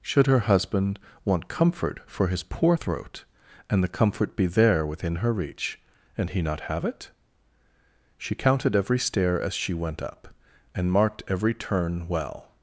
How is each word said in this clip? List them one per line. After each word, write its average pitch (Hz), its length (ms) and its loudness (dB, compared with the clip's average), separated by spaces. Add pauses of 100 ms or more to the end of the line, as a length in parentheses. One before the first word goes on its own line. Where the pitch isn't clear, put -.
Should 135 260 2
her 135 120 4
husband 98 600 2 (240)
want 90 240 0
comfort - 600 0
for - 200 0
his 92 160 -2
poor - 320 0
throat,, - 520 -6 (440)
and 95 140 2
the 90 60 0
comfort - 460 0
be 95 120 2
there 90 380 4
within 82 320 -4
her 117 160 -2
reach, 78 460 -6 (380)
and 92 120 -2
he 95 120 -2
not 78 200 -2
have 82 240 -4
it? - 260 -8 (1040)
She - 180 -6
counted 131 400 2
every 113 240 2
stair 90 420 0
as - 120 -4
she - 200 -6
went 82 280 -4
up, - 280 -12 (440)
and' 90 180 0
marked 104 360 2
every 101 260 0
turn 87 540 -2
well. 78 440 -6 (120)